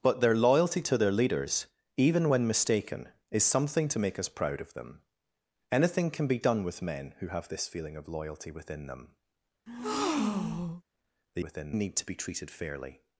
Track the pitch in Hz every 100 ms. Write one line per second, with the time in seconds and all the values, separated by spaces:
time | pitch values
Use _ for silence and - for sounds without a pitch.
0 | 131 123 120 113 120 143 175 180 - 120
1 | 101 101 127 71 69 - - _ _ -
2 | 135 170 160 131 117 110 - 107 - -
3 | - _ _ 107 - 135 147 165 156 -
4 | 101 - 92 - 78 71 - - 62 -
5 | _ _ _ _ _ _ _ 123 170 185
6 | 170 - 143 123 127 110 90 - 90 71
7 | 69 - 90 87 - - - 87 78 78
8 | 76 80 78 73 85 80 - 76 69 64
9 | 65 _ _ _ _ _ - 240 427 427
10 | 392 302 208 196 170 165 175 175 _ _
11 | _ _ _ - 78 78 73 107 98 -
12 | - 90 - - 78 - 82 71 65 67
13 | _